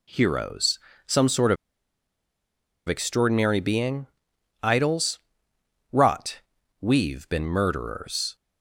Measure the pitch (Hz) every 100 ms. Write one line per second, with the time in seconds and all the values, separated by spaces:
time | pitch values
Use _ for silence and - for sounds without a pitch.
0 | _ - 110 67 50 50 - - - _
1 | - - 131 - 120 98 _ _ _ _
2 | _ _ _ _ _ _ _ _ - 85
3 | - 120 120 113 107 104 90 110 123 135
4 | 139 _ _ _ _ _ 110 120 147 165
5 | - - _ _ _ _ _ _ _ 127
6 | 131 73 - - _ _ _ _ 101 139
7 | 82 65 - 82 80 90 95 73 57 -
8 | - - - - _ _